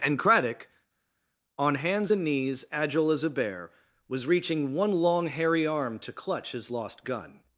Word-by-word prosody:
And 145 0 +3
Craddock, - - +4 0.9
on 145 0 +3
hands 195 +8 0
and 210 -4 +3
knees, 135 -4 -1
agile 155 +1 +1
as 155 0 +1
a 160 - 0
bear, 90 -10 -4 0.4
was 130 -1 -4
reaching 160 -4 +1
one 200 +6 +1
long 175 -1 +3
hairy 160 +1 +1
arm 140 -8 -2
to - - -8
clutch - - -5
his 120 -1 -6
lost 115 -4 -6
gun. - - -8
150 Hz, 165 wpm, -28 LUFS, 135-165 Hz, 0.9 s, Craddock